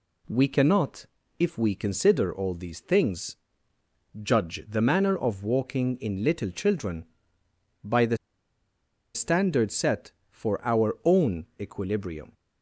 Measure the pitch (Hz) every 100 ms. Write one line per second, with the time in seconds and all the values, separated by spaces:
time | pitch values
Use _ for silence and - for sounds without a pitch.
0 | _ _ - 110 135 147 139 196 139 -
1 | - _ _ _ 175 - 113 98 104 98
2 | - 165 92 - 95 87 90 85 - 190
3 | 143 90 - - _ _ _ _ _ _
4 | _ 107 104 117 85 - - 110 117 180
5 | 196 190 123 95 101 131 131 135 127 127
6 | 110 98 120 165 101 - 202 196 98 82
7 | - _ _ _ _ _ _ _ 104 120
8 | 117 113 _ _ _ _ _ _ _ _
9 | _ - - 170 196 147 107 - 156 107
10 | - _ _ _ 110 98 123 113 110 -
11 | 165 190 139 85 80 _ 101 - 95 104
12 | 92 78 - _ _ _